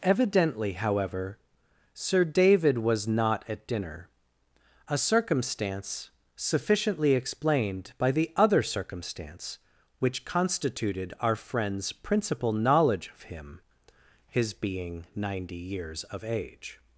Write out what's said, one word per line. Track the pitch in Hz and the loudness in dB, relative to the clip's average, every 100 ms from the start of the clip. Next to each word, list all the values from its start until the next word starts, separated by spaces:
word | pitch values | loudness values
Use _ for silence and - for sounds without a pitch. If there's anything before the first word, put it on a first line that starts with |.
Evidently, | 180 196 240 196 165 110 107 | 2 4 4 4 2 0 -4
however, | 92 110 101 98 92 95 101 _ _ _ _ _ | 0 0 2 0 -4 -6 -8 _ _ _ _ _
Sir | - - 185 | -12 0 2
David | 170 165 185 196 160 123 | 4 6 6 6 6 4
was | 113 110 104 | 2 2 2
not | 110 110 107 - | 2 2 0 -4
at | 107 - | -10 -4
dinner, | 113 90 78 - _ _ _ _ _ _ _ - | -4 -4 -10 -16 _ _ _ _ _ _ _ -6
a | |
circumstance | 143 - 226 226 143 123 - 101 98 - - - _ _ - | -4 2 0 2 0 0 -4 -4 -4 -8 -12 -14 _ _ -10
sufficiently | - 147 - 208 220 156 151 | -2 -2 2 2 2 2 4
explained | 131 131 - 151 147 104 95 - - | 4 0 -4 0 2 0 -4 -10 0
by | 127 | 2
the | 139 165 - | 2 0 2
other | 214 180 | 4 4
circumstance | - 101 92 92 - - 78 80 - - _ _ _ _ | 2 -4 -6 -8 -10 -10 -12 -12 -14 -14 _ _ _ _
which | 131 127 | -2 -2
constituted | - 175 180 - 131 - 107 95 92 - | -4 0 0 0 -4 -2 -4 -2 -6 -2
our | 117 | 0
friend's | 110 - 123 104 98 95 | 0 -2 -2 -2 -2 -6
principal | - - 208 - - 117 | -10 -2 -2 0 -2 0
knowledge | 107 117 151 156 95 - | 2 4 6 4 2 -6
of | - | -18
him | - 78 73 71 _ _ _ _ _ _ _ | -14 -14 -14 -18 _ _ _ _ _ _ _
his | 127 113 | -2 -2
being | - 104 92 90 85 82 101 | -4 -4 -4 -6 -10 -10 -6
ninety | 104 98 87 87 | -4 -4 -6 -8
years | 90 98 82 78 | -6 -6 -6 -10
of | - 98 | -10 -10
age. | 110 113 85 - - - _ | -4 -4 -4 -12 -18 -18 _